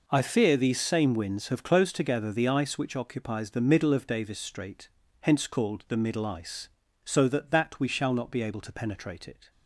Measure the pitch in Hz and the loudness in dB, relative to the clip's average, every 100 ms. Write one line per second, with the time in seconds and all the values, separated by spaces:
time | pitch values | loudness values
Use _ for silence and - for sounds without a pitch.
0 | _ 139 - 233 214 139 127 123 - 170 | _ 0 2 4 6 6 2 0 0 2
1 | 139 110 98 101 - 127 - 180 190 - | 4 2 -2 -4 -4 -6 4 4 4 -2
2 | 143 120 107 104 120 139 139 - - 135 | -2 -2 -2 0 2 2 -2 -4 -6 -6
3 | 120 131 - 110 107 123 123 156 151 135 | -8 -10 -6 -6 -4 0 4 4 4 2
4 | - 113 107 104 - - 95 - - _ | 0 -6 -4 -8 -10 -10 -12 -14 -20 _
5 | _ _ - 151 - - 104 104 - 117 | _ _ 2 2 2 -2 -2 -4 -4 -2
6 | 110 110 107 82 - - - _ _ _ | -2 -2 -6 -6 -10 -14 -14 _ _ _
7 | - 151 131 143 - 160 156 - 131 - | -2 2 4 0 0 0 0 -4 -4 -2
8 | 135 123 117 127 110 104 - - 110 98 | -2 -2 -4 -4 -4 -8 -12 -8 -8 -8
9 | 101 85 - - - _ | -12 -12 -16 -20 -20 _